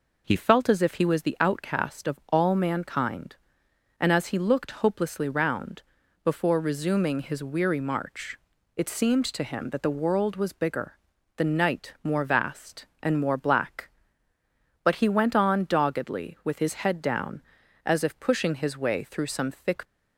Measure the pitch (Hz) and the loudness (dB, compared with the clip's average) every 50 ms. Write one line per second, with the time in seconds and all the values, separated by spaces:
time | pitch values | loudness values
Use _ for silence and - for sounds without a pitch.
0 | _ _ _ _ _ - 101 92 - - 226 254 254 - 214 175 175 170 - - | _ _ _ _ _ 0 0 0 6 6 6 6 6 2 2 4 2 0 0 0
1 | 180 170 165 156 - 156 - _ 165 180 202 - - - - - - - - - | 0 2 2 0 0 -4 0 _ 0 0 0 -2 -4 -4 -2 -2 -2 -4 -6 -8
2 | - 151 143 - _ - 156 160 170 185 190 190 185 170 170 175 170 - - 143 | -6 -6 -6 -6 _ 0 2 4 4 4 2 2 2 0 0 -2 -4 -4 -2 -2
3 | 127 113 110 92 - - - _ _ _ _ _ _ _ _ _ _ _ _ _ | -2 -2 -4 -8 -12 -14 -18 _ _ _ _ _ _ _ _ _ _ _ _ _
4 | - 175 170 175 175 - - 185 180 202 254 - - - - - - 214 - - | 2 4 4 2 2 0 -4 -2 2 2 2 2 0 -8 -6 0 0 0 2 0
5 | 175 160 - - 151 139 135 147 160 156 123 95 - - - - _ _ _ _ | -4 -4 -2 -4 -4 -2 0 0 0 0 0 -2 -6 -10 -14 -16 _ _ _ _
6 | _ _ _ _ _ 165 156 - - 170 170 160 160 151 143 139 151 175 196 196 | _ _ _ _ _ -2 -2 0 2 2 2 2 2 0 -2 -2 -2 0 0 2
7 | 185 156 139 139 139 - 151 139 143 135 143 170 180 185 165 143 135 139 135 - | 2 0 -2 -4 -4 -6 -6 -6 -6 -6 -2 0 0 0 0 0 0 -2 -2 -4
8 | - - _ - - - - _ _ _ _ _ _ _ _ - 170 - - - | -4 -8 _ -14 -14 -14 -14 _ _ _ _ _ _ _ _ -4 -4 -4 -2 0
9 | 226 233 247 262 247 - - - 147 - 139 113 - 127 143 143 - 151 143 143 | 2 2 2 2 0 -2 -4 -6 -6 -6 -6 -6 -6 -6 -6 -2 -2 -2 -2 0
10 | 156 165 185 196 202 214 196 185 202 185 - _ 165 160 - 127 - - - _ | 0 0 2 2 0 -2 -2 -2 -4 -4 -2 _ -4 -2 -2 -4 -8 -8 -14 _
11 | _ _ _ _ _ _ _ - 160 156 156 160 175 175 131 - - - - _ | _ _ _ _ _ _ _ -2 0 0 2 2 2 2 0 -4 -10 -20 -20 _
12 | - 151 151 147 143 135 139 123 - 139 147 - - - - - - _ _ _ | -4 -2 0 0 2 2 2 2 2 0 -8 -14 -20 -20 -20 -20 -20 _ _ _
13 | - 160 156 147 143 139 135 135 - 143 139 123 - - _ - - _ _ _ | -2 0 0 2 2 0 0 0 2 2 4 4 2 -2 _ -18 -18 _ _ _
14 | _ _ _ _ _ _ _ _ _ _ _ _ _ _ _ _ _ 170 170 - | _ _ _ _ _ _ _ _ _ _ _ _ _ _ _ _ _ 0 2 2
15 | 226 214 202 214 220 233 - 214 196 196 190 196 190 - 175 156 147 143 139 131 | 0 2 4 2 2 4 4 4 4 4 2 0 0 2 2 2 2 2 0 -4
16 | 131 - - 92 85 - 170 _ _ 156 147 - 156 156 - - - 196 185 165 | -6 -6 -6 -8 -8 -10 -14 _ _ -6 -2 -2 -2 -2 -2 -2 -2 -2 -2 0
17 | - 139 120 110 - - - - _ _ _ _ _ _ _ _ _ - 165 160 | -2 -2 -2 -2 -4 -6 -10 -14 _ _ _ _ _ _ _ _ _ 0 2 2
18 | - 151 - _ - - 254 - - 170 - 131 151 147 139 135 135 123 107 90 | 2 -2 -4 _ 0 0 0 2 0 -2 -2 0 -2 -4 -2 -2 -2 0 0 -2
19 | - - - - 151 147 - - 135 131 - _ _ - 180 - - _ _ _ | -4 -6 -6 -6 -4 -4 -4 -4 -4 -4 -6 _ _ -4 -4 -4 -8 _ _ _
20 | _ _ _ | _ _ _